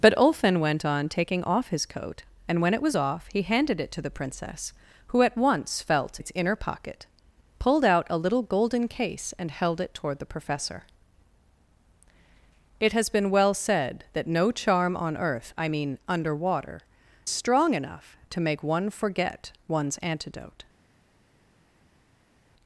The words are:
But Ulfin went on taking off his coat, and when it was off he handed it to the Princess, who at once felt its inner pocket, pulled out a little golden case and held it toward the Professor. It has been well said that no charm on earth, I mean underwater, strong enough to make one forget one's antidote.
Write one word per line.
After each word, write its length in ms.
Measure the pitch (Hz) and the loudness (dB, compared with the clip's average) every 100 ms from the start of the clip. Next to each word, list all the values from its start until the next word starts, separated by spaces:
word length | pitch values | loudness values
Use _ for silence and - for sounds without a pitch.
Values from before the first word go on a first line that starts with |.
But 160 | 220 - | 8 8
Ulfin 420 | 277 311 202 180 | 4 6 2 2
went 240 | 156 151 | 2 0
on 260 | 151 147 147 | 0 0 -2
taking 340 | - 170 180 | -2 -2 -2
off 260 | - 196 254 | 0 -2 -2
his 160 | 160 | -4
coat, 380 | - - - - - - - | -6 -8 -10 -12 -18 -16 -2
and 140 | 170 | 2
when 120 | 175 | 2
it 80 | 220 | 2
was 160 | 302 214 | 0 0
off 300 | 139 165 - | 0 -4 -4
he 100 | 202 | -4
handed 380 | 180 233 294 185 | 0 0 2 -2
it 100 | 139 | -4
to 100 | - | -6
the 80 | 143 | -8
Princess, 640 | - 135 - - 175 - - - - - | -6 -8 -8 -12 -10 -14 -14 -20 -20 -2
who 140 | 240 | 2
at 160 | 247 226 | 4 4
once 440 | 262 180 - - | 2 2 -2 -10
felt 380 | - 147 - - | 0 0 0 -10
its 140 | - | -8
inner 200 | - 175 | -2 -2
pocket, 520 | 214 - - - - - _ _ _ _ _ | -2 -6 -8 -12 -16 -20 _ _ _ _ _
pulled 260 | 247 302 | 2 4
out 220 | 240 175 - | 6 4 2
a 80 | 165 | -2
little 240 | 180 247 | 0 0
golden 440 | 220 196 233 240 233 | 0 0 2 0 -2
case 460 | - 208 143 - - | -2 -4 -4 -10 -8
and 120 | 170 | -8
held 300 | - 175 165 | 0 0 0
it 140 | - | -6
toward 240 | - 151 139 | -6 -6 -6
the 80 | 135 | -8
Professor. 580 | 156 - 143 - - - _ _ _ _ _ _ _ _ _ _ _ - _ _ _ _ _ _ _ | -10 -6 -6 -6 -10 -18 _ _ _ _ _ _ _ _ _ _ _ -20 _ _ _ _ _ _ _
It 140 | 220 | 2
has 160 | 220 214 | 2 2
been 220 | 214 202 | 0 4
well 220 | 196 196 | 4 4
said 500 | 196 - 185 131 - - | 2 0 0 0 -6 -8
that 140 | 156 151 | -6 0
no 240 | 165 196 | 2 2
charm 440 | 240 - 180 180 180 | 2 2 4 2 0
on 200 | 165 156 | -4 -2
earth, 360 | 170 120 - - | -2 -2 -6 -6
I 120 | 160 | -2
mean 280 | 151 143 135 - | -2 -4 -6 -4
underwater, 760 | 175 156 147 175 160 - - _ _ _ _ - | -2 -2 -2 -2 -2 -6 -16 _ _ _ _ -8
strong 440 | - - 262 330 | -4 2 4 4
enough 460 | 185 135 160 - - - | 0 -4 -12 -18 -20 -10
to 100 | - | -2
make 220 | 160 147 | -2 0
one 260 | 151 165 202 | 0 0 -2
forget 640 | - 214 185 180 - - _ - | -2 -4 0 -2 -4 -18 _ -4
one's 300 | 160 143 - | -2 0 -4
antidote. 680 | 175 156 - - - - - _ _ _ _ _ _ _ _ _ _ _ _ _ _ _ _ _ _ _ | -4 -4 -8 -12 -16 -20 -20 _ _ _ _ _ _ _ _ _ _ _ _ _ _ _ _ _ _ _